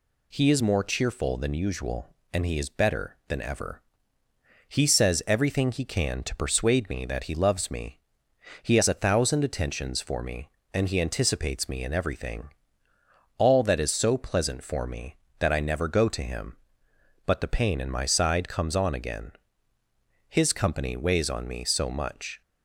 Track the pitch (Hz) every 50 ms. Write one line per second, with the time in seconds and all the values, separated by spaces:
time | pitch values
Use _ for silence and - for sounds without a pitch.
0 | _ _ _ _ _ _ - - 143 139 147 135 120 104 101 101 98 - - -
1 | 127 123 - - - 67 64 62 71 73 73 78 92 101 90 - 71 60 60 57
2 | 57 - _ _ _ _ - 87 90 87 82 73 73 80 _ - 107 107 - -
3 | - - - _ _ _ 76 67 - 62 71 - - 50 - - _ _ _ _
4 | _ _ _ _ _ _ _ _ _ _ _ _ _ _ - 131 147 143 - -
5 | 117 92 87 82 - - 107 110 143 143 - 143 131 131 117 - 127 - - 95
6 | 78 67 62 65 - - - - 76 71 - - - 113 123 131 110 - 69 64
7 | 65 64 67 65 - - 80 78 92 101 98 90 - - 67 60 58 57 - _
8 | _ _ _ _ _ _ _ _ _ - - - _ - 120 110 98 104 87 -
9 | - 98 101 113 127 - 151 151 143 - - - 80 71 - - 69 65 64 -
10 | - - 69 60 62 62 60 60 67 _ _ _ _ _ - 101 95 95 95 92
11 | 85 82 - - 131 - - - - 71 67 - - - 67 65 64 65 76 90
12 | - 73 64 - - 60 57 55 65 71 _ _ _ _ _ _ _ _ _ _
13 | _ _ _ _ _ _ _ - 104 123 135 131 120 104 92 78 76 73 - -
14 | - 110 131 127 - - - 90 78 73 64 65 - - - 67 62 62 60 57
15 | 62 65 - _ _ _ _ _ 85 78 76 76 76 76 78 73 82 80 - 104
16 | 113 110 - - 69 60 62 57 50 55 - _ _ _ _ _ _ _ _ _
17 | _ _ _ _ _ - 92 - - - - - 120 107 82 67 65 65 64 62
18 | 67 - - - 87 80 82 90 90 - - - 85 80 78 95 95 90 71 62
19 | 60 60 57 53 55 - _ - _ _ _ _ _ _ _ _ _ _ _ _
20 | _ _ _ _ _ _ - 160 160 156 - - 104 90 76 - 67 64 62 60
21 | 69 87 90 85 76 71 65 58 60 62 62 60 62 - - - 76 62 64 71
22 | 71 - - - - - - - _ _ _ _